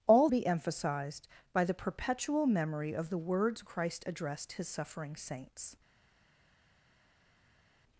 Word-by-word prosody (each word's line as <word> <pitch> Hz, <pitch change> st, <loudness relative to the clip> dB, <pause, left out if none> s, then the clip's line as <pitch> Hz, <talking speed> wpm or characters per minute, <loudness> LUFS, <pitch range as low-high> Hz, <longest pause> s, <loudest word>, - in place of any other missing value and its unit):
All 250 Hz, +8 st, +11 dB
be 250 Hz, -, +3 dB
emphasized 145 Hz, -4 st, -1 dB, 0.3 s
by 180 Hz, -1 st, +6 dB
the 190 Hz, +1 st, +1 dB
perpetual 255 Hz, -, 0 dB
memory 155 Hz, -, +2 dB
of 160 Hz, 0 st, -3 dB
the 185 Hz, -, -1 dB
words 190 Hz, +7 st, +1 dB
Christ 170 Hz, -1 st, -3 dB
addressed 160 Hz, -5 st, -5 dB
His 185 Hz, -4 st, -6 dB
suffering 155 Hz, 0 st, -6 dB
saints. 135 Hz, -4 st, -9 dB
170 Hz, 115 wpm, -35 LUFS, 155-205 Hz, 0.3 s, All